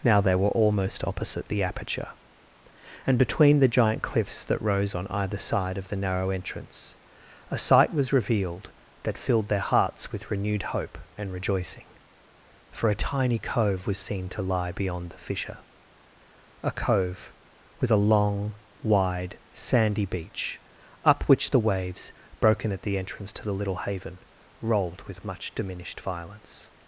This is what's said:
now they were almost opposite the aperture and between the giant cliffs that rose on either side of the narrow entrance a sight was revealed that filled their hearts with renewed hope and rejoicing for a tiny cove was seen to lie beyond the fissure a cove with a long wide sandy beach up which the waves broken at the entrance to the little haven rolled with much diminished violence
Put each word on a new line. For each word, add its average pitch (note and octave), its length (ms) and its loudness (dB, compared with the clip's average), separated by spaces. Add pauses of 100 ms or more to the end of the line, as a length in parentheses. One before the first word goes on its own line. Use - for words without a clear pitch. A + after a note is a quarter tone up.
now A2 160 6
they G2 160 4
were F#2+ 140 2
almost G#2 580 2
opposite - 400 -2
the G2+ 160 -2
aperture - 460 -6 (960)
and B2+ 140 2
between D3 400 6
the C3+ 80 6
giant A2 340 2
cliffs - 440 -2
that - 160 -2
rose G2+ 340 0
on F#2 140 -4
either G2 280 -2
side F#2 400 0
of F#2+ 120 -8
the G2 80 -4
narrow F#2+ 340 0
entrance - 640 -6 (540)
a - 60 -2
sight - 360 6
was C#3+ 200 0
revealed G2+ 580 0 (320)
that G#2 140 -2
filled A2 320 0
their G2+ 100 0
hearts - 520 0
with - 180 -8
renewed G#2 340 -2
hope - 360 -6 (180)
and G2+ 140 -6
rejoicing F#2 560 -4 (800)
for - 200 0
a G#2 60 2
tiny B2+ 440 0
cove G2+ 480 0
was G2 100 0
seen F#2 320 -4
to G2+ 140 -6
lie F2+ 280 0
beyond F2+ 400 -4
the - 60 -16
fissure - 420 -6 (1040)
a D3+ 80 0
cove F#2 640 -2 (460)
with A2+ 120 0
a A2 60 6
long G#2 580 4 (260)
wide F#2 580 0 (120)
sandy G#2+ 540 2
beach - 560 -6 (420)
up D3 220 2
which - 260 4
the C3 80 4
waves F#2+ 540 -2 (280)
broken A2 300 4
at F#2+ 120 -6
the G2 140 0
entrance F#2+ 340 -6
to - 120 -8
the G#2 100 -2
little F#2+ 240 -2
haven F#2 420 -6 (420)
rolled G2+ 420 -2
with - 220 -10
much F#2 300 -8
diminished F#2 460 -6
violence F2+ 680 -8 (180)